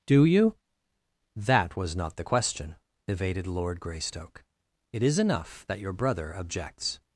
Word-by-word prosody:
"Do 140 Hz, +1 st, +9 dB
you?" 210 Hz, +6 st, +6 dB, 0.8 s
"That 105 Hz, -4 st, +3 dB
was 90 Hz, -3 st, -4 dB
not 80 Hz, -4 st, -5 dB
the -, -, -7 dB
question," 80 Hz, +3 st, 0 dB, 0.3 s
evaded 95 Hz, -2 st, -3 dB
Lord 90 Hz, -1 st, -4 dB
Greystoke. 80 Hz, -3 st, -8 dB, 0.5 s
"It 115 Hz, 0 st, -3 dB
is 145 Hz, +8 st, +4 dB
enough 215 Hz, -3 st, 0 dB
that 95 Hz, +1 st, -4 dB
your 95 Hz, -1 st, -6 dB
brother 90 Hz, -8 st, -2 dB
objects." 90 Hz, -3 st, -5 dB
95 Hz, 140 wpm, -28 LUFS, 85-130 Hz, 0.8 s, Do